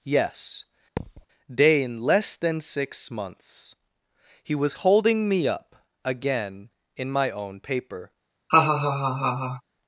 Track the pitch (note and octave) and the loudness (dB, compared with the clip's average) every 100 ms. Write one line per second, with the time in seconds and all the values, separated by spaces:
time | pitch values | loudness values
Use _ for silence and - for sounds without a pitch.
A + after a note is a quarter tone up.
0 | C#3 C#3 A2+ - - - - _ _ - | 2 0 0 -4 -6 -8 -12 _ _ -10
1 | - - _ _ - B2 D3+ D3+ B2+ A#2 | -10 -18 _ _ -8 4 6 6 0 -2
2 | B2 G3 G#3+ - E3 D#3+ D3 C#3+ C#3 - | 2 2 2 0 -2 -2 -2 -2 -2 -4
3 | - A2 F#2+ F2 - - - - _ _ | -4 -4 -8 -10 -16 -14 -14 -18 _ _
4 | _ _ _ _ - D3+ C#3+ - F#3+ G#3 | _ _ _ _ -6 0 0 2 4 6
5 | A3 A3 G#3 F#3+ C3 F#2+ _ _ _ _ | 4 2 2 2 0 -2 _ _ _ _
6 | C3 B2+ C3+ B2+ G2+ G2 G#2 _ _ - | -6 -4 -2 -2 -4 -10 -18 _ _ -8
7 | C3 C#3 C3+ G#2 G2+ G2 - B2+ - F#2 | -4 0 0 -2 -8 -10 -4 -4 -4 -12
8 | F#2+ _ _ _ _ D#3+ D3+ C#3+ C#3+ C#3 | -12 _ _ _ _ 4 4 0 -2 -2
9 | C3+ C3+ C3 C3 C3 C3 _ _ | -2 -2 -2 -2 -6 -8 _ _